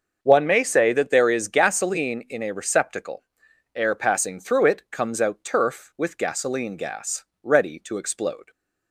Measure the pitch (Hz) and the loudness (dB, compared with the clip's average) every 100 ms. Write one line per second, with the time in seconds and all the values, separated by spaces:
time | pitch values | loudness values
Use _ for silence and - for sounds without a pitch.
0 | _ _ 127 143 151 208 254 135 117 123 | _ _ 6 6 6 0 2 2 4 2
1 | 139 131 120 117 104 139 185 - 185 185 | 2 4 4 0 0 2 2 0 -4 -4
2 | 135 120 123 120 107 98 - 165 - 95 | -6 -8 -10 -10 -8 -8 -2 -2 -2 -10
3 | - 57 _ _ _ _ _ 117 110 104 | -12 -14 _ _ _ _ _ -4 -2 0
4 | 117 98 98 92 - 269 160 202 _ - | 0 0 -2 -8 -2 2 2 2 _ -6
5 | 113 110 110 101 - 226 120 - - - | -4 0 -2 -2 -4 0 0 -4 -20 -6
6 | 165 - 87 - 131 131 113 90 78 53 | -6 -4 -6 -4 -6 -6 -6 -8 -10 -10
7 | - - _ _ 110 143 92 78 - 104 | -10 -10 _ _ 2 2 2 -8 -10 -8
8 | - - 101 - - _ _ _ _ | -8 -4 -6 -6 -18 _ _ _ _